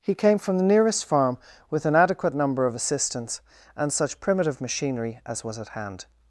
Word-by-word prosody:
He 200 - -1
came 210 0 +4
from 195 -1 -1
the 185 - +2
nearest 215 +2 +4
farm 135 -4 +2 0.3
with 155 0 -3
an 155 0 +2
adequate 180 0 +4
number 135 -2 0
of 125 - 0
assistants 125 -2 -2 0.3
and 145 -1 -2
such 150 -3 -1
primitive 180 -8 0
machinery 125 -2 -4
as 115 -2 -7
was 115 0 -8
at 110 - -11
hand. 100 -4 -10
145 Hz, 190 wpm, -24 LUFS, 125-185 Hz, 0.3 s, came